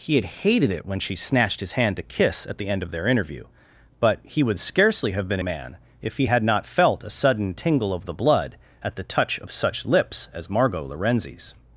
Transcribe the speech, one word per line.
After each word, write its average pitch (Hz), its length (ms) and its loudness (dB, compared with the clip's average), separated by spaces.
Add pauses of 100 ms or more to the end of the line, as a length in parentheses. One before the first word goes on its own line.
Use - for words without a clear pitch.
He 156 140 0
had 101 260 0
hated 196 300 2
it 85 160 -6
when 95 120 -4
she 95 160 -4
snatched 117 440 2
his 95 140 -4
hand 110 220 2
to 90 80 -8
kiss - 440 0
at - 100 -8
the 101 100 -6
end 98 140 -2
of 87 80 -8
their 85 160 -6
interview; 82 380 0 (560)
but 107 240 4
he - 180 -2
would 110 160 2
scarcely 190 540 2
have 95 160 -4
been 95 160 -2
man 71 340 -8 (240)
if - 160 -6
he 135 80 2
had 117 180 4
not 110 240 2
felt 156 380 2
a 98 60 -10
sudden 107 440 2
tingle 120 380 0
of 90 140 -4
the 82 80 -8
blood 95 420 0 (260)
at - 140 -4
the 95 80 -8
touch - 360 -2
of - 120 -10
such - 320 -2
lips - 480 0
as 82 160 -10
Margot 98 380 0
Lorenzi's. 87 720 -2 (200)